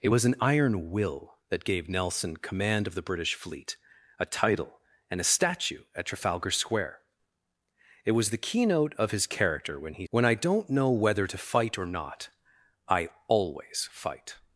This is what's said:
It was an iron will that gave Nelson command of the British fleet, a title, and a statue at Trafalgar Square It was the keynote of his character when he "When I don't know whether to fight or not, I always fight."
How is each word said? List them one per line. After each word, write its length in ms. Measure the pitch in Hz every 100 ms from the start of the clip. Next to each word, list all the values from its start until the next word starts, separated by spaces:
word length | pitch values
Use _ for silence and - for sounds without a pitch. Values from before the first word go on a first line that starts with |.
It 80 | 101
was 180 | 117
an 120 | 120 127
iron 500 | 131 147 139 101 82
will 480 | 101 98 69 - _ _
that 140 | 90
gave 240 | - 92 78
Nelson 480 | 92 90 - 87 80
command 500 | - 95 104 107 98
of 80 |
the 80 | 90
British 320 | 85 90 82
fleet, 420 | - 90 76 - - _ - _ -
a 60 | -
title, 540 | - 110 95 - - _ _ _
and 100 | 90
a 40 |
statue 600 | - - 175 175 - - _
at 120 | - 85
Trafalgar 440 | - 95 87 -
Square 500 | - - 110 85 - _ _ _ _ _ _ _ _ _ -
It 80 | -
was 180 | 113 104
the 80 | 110
keynote 560 | - 226 233 170 151
of 160 | - 110
his 160 | 104 -
character 520 | - 95 73 - 71
when 160 | 78
he 120 | 78 95
"When 140 | 117
I 100 | 120
don't 360 | 117 170 208 202
know 200 | 135 131
whether 380 | 120 107 101 95
to 100 | 98
fight 400 | - 123 117 -
or 80 | 90
not, 440 | 87 71 - - _ _ _ _ _ -
I 220 | 92 82 _ -
always 600 | 110 90 71 - - -
fight." 460 | - - 65 - - _